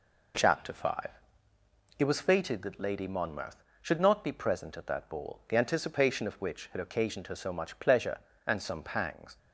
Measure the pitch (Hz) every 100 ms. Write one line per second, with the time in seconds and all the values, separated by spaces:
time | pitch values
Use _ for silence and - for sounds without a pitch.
0 | _ _ _ - 107 76 - - - -
1 | - - _ _ _ _ _ _ _ -
2 | 143 143 - 190 180 104 98 92 101 98
3 | 95 95 82 73 67 - _ _ - 160
4 | 190 202 147 - 113 90 80 82 - 71
5 | - 76 71 - - 113 127 160 - -
6 | 135 - 107 - 92 - - 95 90 117
7 | 110 98 90 90 95 87 82 - - 123
8 | 98 - - _ - 104 - 82 - 113
9 | 90 - - - _